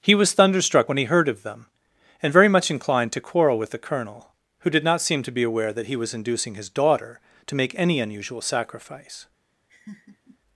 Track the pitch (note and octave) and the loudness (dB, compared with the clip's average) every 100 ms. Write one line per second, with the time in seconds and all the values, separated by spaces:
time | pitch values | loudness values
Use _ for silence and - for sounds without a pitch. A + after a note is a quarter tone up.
0 | - G3+ G3 - G3 F#3+ - C#3+ A2+ C#3 | 4 4 4 6 4 4 2 2 2 -2
1 | A#2+ E3+ D3 G#2 G#2+ A2 - _ _ _ | 2 2 2 -4 -12 -16 -20 _ _ _
2 | _ _ D3+ E3 G#3 F#3+ - C#3+ - B2+ | _ _ 4 6 6 4 2 -4 0 0
3 | A#2 C3 - E3+ D#3 A#2 G#2+ A#2 - C#3+ | 0 -4 -4 2 2 2 -4 -8 -6 -6
4 | G#2+ A2 - _ _ _ - D#3 D#3+ E3+ | -6 -14 -20 _ _ _ -2 0 0 -2
5 | - D3+ B2 B2 A#2 A2+ A2 G#2 A2 B2+ | -2 -4 -4 -2 -2 -2 -4 -6 -6 -6
6 | A2+ A#2 G#2+ A#2 A#2+ G2+ G2 - D3 C#3+ | -6 -6 -6 -6 -6 -12 -10 0 2 2
7 | A2+ - _ _ - C#3 C3 - F3 D#3 | -2 -20 _ _ -8 -4 -4 0 0 0
8 | G#2+ G#2 G2 B2 - B2+ A2+ - - C#3+ | -4 -8 -12 -10 -4 -4 -6 -12 -18 -20
9 | - - - _ _ _ _ _ G#3+ G3+ | -18 -20 -20 _ _ _ _ _ -20 -20
10 | _ _ _ _ _ | _ _ _ _ _